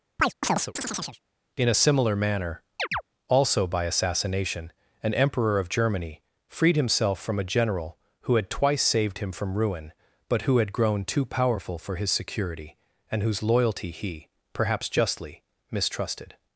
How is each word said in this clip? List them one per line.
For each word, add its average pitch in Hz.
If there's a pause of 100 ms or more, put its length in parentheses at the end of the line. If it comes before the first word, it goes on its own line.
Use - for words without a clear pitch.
(1500)
In 123
a 113
similar 127
manner, 101 (640)
also 127
by 87
assassination, 90 (320)
an 110
Emperor 110
of 90
Germany 92 (280)
freed 165
himself 113
from 101
a 98
general 92 (260)
who 127
had 107
twice 143
saved 107
him 98
from 95
ruin, 90 (360)
but 117
who 127
had 104
grown 107
too 139
powerful 117
for -
his 90
security, 85 (320)
and 107
whose 107
loyalty 113
he 82 (240)
(perhaps 107
justly) 85 (260)
mistrusted. - (220)